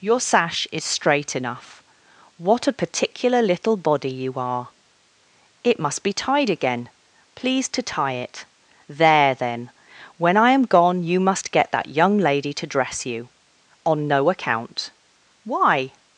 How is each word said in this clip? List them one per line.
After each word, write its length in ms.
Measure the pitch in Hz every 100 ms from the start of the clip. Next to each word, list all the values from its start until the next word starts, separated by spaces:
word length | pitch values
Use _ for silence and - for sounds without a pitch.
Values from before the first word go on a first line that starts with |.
"Your 160 | 196 247
sash 480 | - 214 165 - -
is 120 | 160
straight 520 | - - 170 143 143
enough. 480 | 135 127 123 - - _ _ _ _ _ _
What 300 | 170 233 -
a 60 |
particular 720 | - 175 - - - 247 247
little 340 | 220 175 220 214
body 320 | 156 143 135
you 240 | 131 131
are!" 340 | 131 123 123 123 _ _ _ _ _ _ _ _ _
"It 160 | 240 -
must 220 | 180 -
be 100 | 202
tied 380 | - - 285 254
again. 400 | 160 131 120 120 _ _ _ _
Please 340 | - 254 262 254
to 140 | -
tie 300 | 233 - 139
it." 340 | 127 123 - - _ _ _ -
"There, 480 | 147 160 156 139
then. 380 | 131 123 120 120 _ _ - - _
When 200 | 170 202
I 160 | 240
am 140 | 269 240
gone 360 | 180 175 180
you 160 | 170 180
must 320 | 190 190 -
get 220 | 160 -
that 160 | 131 -
young 280 | 135 180 208
lady 360 | 160 143 143
to 120 | 143
dress 400 | 156 139 127 - 131
you." 220 | 117 120 _ _ _ _ _
"On 220 | 165 156 147
no 240 | 143 147
account." 600 | 185 - 113 - - - _ _ _ _ _
"Why? 500 | 214 311 302 151 131 _ _